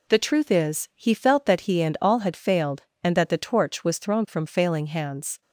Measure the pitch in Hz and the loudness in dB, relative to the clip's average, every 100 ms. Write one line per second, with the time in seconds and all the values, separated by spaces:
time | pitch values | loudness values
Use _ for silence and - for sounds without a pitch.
0 | _ 220 - 302 294 180 156 156 - _ | _ 0 2 0 2 0 0 -4 -8 _
1 | 233 220 254 277 254 180 - 175 160 156 | -2 2 2 2 2 0 0 0 0 0
2 | 190 233 196 - - 180 147 139 _ _ | 0 2 -2 -4 -2 0 -2 -6 _ _
3 | 175 175 165 160 - 226 147 - 170 165 | 0 0 0 -2 0 0 0 -2 -4 -4
4 | - 214 214 165 156 - 175 160 151 160 | -2 -2 -2 -4 -4 0 0 0 -4 -4
5 | 147 139 - - _ | -6 -8 -10 -12 _